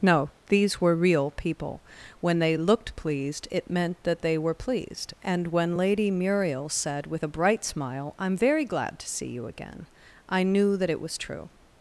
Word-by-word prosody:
No, 165 -7 +5 0.2
these 200 -1 +4
were 170 -1 +5
real 165 -4 +4
people. 160 +2 -6 0.4
When 170 -1 +2
they 160 -1 +3
looked 215 +8 +2
pleased, 145 -1 -4
it 175 -2 -3
meant 175 0 -2
that 170 -1 0
they 160 -1 +1
were 165 +1 0
pleased: 250 +4 -5
and 175 -2 -1
when 170 0 +1
Lady 200 +3 +2
Muriel 180 -7 0
said, 145 -2 -1
with 160 0 -6
a 155 -1 -4
bright 195 +7 +3
smile, 140 0 -5
"I'm 190 -1 -1
very 290 +8 +4
glad 250 - -4
to - - -10
see - - -4
you - - -8
again!", - - -13 0.4
I 185 0 +2
knew 200 +1 +4
that 185 -3 0
it 155 - -2
was 160 0 -5
true. - - -9
175 Hz, 190 wpm, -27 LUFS, 160-190 Hz, 0.4 s, No